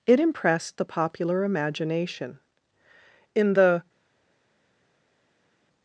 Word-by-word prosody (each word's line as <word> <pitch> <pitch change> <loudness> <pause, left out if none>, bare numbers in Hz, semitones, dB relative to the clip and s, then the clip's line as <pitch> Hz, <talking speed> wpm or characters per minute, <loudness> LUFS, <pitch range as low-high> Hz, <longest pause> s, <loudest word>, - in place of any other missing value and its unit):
It 245 +3 +7
impressed 185 - 0
the 190 - -2
popular 175 +2 -2
imagination. 165 -1 -4 0.9
In 205 -3 +2
the 180 -3 +5
180 Hz, 70 wpm, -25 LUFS, 165-200 Hz, 0.9 s, It